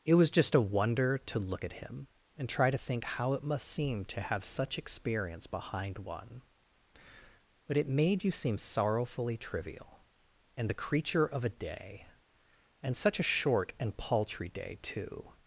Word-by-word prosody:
It 165 +1 +5
was 170 -3 +7
just 160 -3 +6
a 145 - +8
wonder 115 +6 +1
to 125 -3 -4
look 95 -3 -6
at - - -7
him 70 0 -13 0.3
and 130 - -6
try 130 +2 +3
to 135 - -1
think 125 -3 -5
how 125 +3 -2
it 140 - -4
must 145 -1 0
seem 130 - +4
to - - -7
have - - -4
such - - +3
experience 95 -8 -2
behind 95 +1 -8
one. 105 +7 -12 1.3
But 145 - -3
it 145 0 +2
made 155 +8 +1
you 195 - +1
seem 125 - +2
sorrowfully 115 +3 +1
trivial, - - -10 0.6
and 115 -2 -4
the 115 - -2
creature 155 +1 +1
of 140 -4 -6
a 120 - 0
day, - - -12 0.8
and 130 -2 -3
such 210 +6 +5
a 180 - 0
short 140 -4 +2
and 105 -5 -5
paltry 105 -6 -2
day, - - -10
too. - - -6
125 Hz, 170 wpm, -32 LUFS, 105-145 Hz, 1.3 s, a